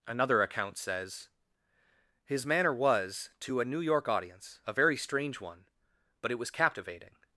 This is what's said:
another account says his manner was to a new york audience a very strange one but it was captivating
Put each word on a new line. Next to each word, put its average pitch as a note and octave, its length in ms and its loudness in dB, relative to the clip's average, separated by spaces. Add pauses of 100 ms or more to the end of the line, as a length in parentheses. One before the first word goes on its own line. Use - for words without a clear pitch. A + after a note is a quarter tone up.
another A#2+ 340 4
account G2+ 380 -2
says F#2+ 500 -6 (960)
his C#3 220 -2
manner E3 260 4
was A#2 580 2 (100)
to C3 200 -2
a A#2 60 0
new D3 160 -4
york D#3 260 0
audience F#2 580 -4
a G#2+ 60 -4
very C#3+ 240 4
strange C#3 460 -4
one F2 260 -12 (540)
but A#2 80 -4
it A#2+ 100 -2
was A#2+ 120 -6
captivating F#2 640 -4 (200)